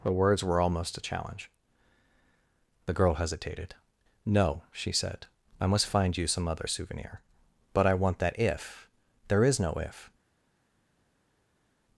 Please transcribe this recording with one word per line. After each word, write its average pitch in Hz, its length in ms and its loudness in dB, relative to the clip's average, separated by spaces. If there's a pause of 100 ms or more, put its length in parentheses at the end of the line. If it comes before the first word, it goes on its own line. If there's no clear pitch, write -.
The 101 80 0
words 95 320 4
were 87 160 2
almost 87 380 0
a - 40 -12
challenge. - 500 -10 (1400)
The 92 60 -2
girl 87 220 4
hesitated. - 600 -8 (500)
"No," 92 460 2
she - 200 -8
said. - 360 -6 (320)
"I 92 80 0
must 101 180 2
find 95 320 2
you 87 80 -2
some 87 220 -2
other 80 200 -6
souvenir." - 540 -10 (540)
"But 95 120 4
I 95 100 4
want 92 240 0
that 85 200 -2
if" - 480 -4 (400)
"There 101 160 4
is 131 160 2
no 87 140 0
'if.' - 360 -10 (1900)